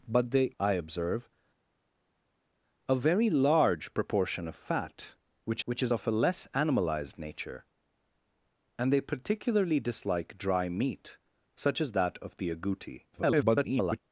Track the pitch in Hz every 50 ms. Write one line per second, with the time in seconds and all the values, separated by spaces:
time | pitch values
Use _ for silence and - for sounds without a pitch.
0 | - - 110 123 123 120 123 135 131 123 - - 98 104 98 90 80 80 - 87
1 | 85 87 95 117 - _ _ _ _ _ _ _ _ _ _ _ _ _ _ _
2 | _ _ _ _ _ _ _ _ _ _ _ _ _ _ _ _ _ - 135 127
3 | 120 156 170 202 240 226 170 139 131 139 156 160 135 107 90 80 - - _ -
4 | 104 - - 101 92 - - - 87 82 78 - - - 170 143 98 101 _ -
5 | - - - _ _ _ _ _ _ 110 113 - - - 120 - 131 117 120 113
6 | - - 110 107 123 170 180 - - - - 135 151 160 135 110 90 82 78 76
7 | 73 - - - 78 78 73 - - 76 65 60 - _ _ _ _ _ _ _
8 | _ _ _ _ _ _ _ _ _ _ _ _ _ _ _ - 123 131 139 139
9 | 139 - 151 127 - - 214 214 - 240 214 208 190 175 160 143 110 120 113 -
10 | - 101 90 87 82 - - 95 98 95 92 92 90 90 87 98 127 139 101 -
11 | - - - _ _ _ _ _ _ _ _ - - 143 135 - 160 127 101 98
12 | 90 90 - - - 98 - - 95 85 82 80 85 98 98 - - - 64 -
13 | _ _ _ - - 147 120 151 113 110 113 127 139 95 127 127 98 85 - -
14 | _ _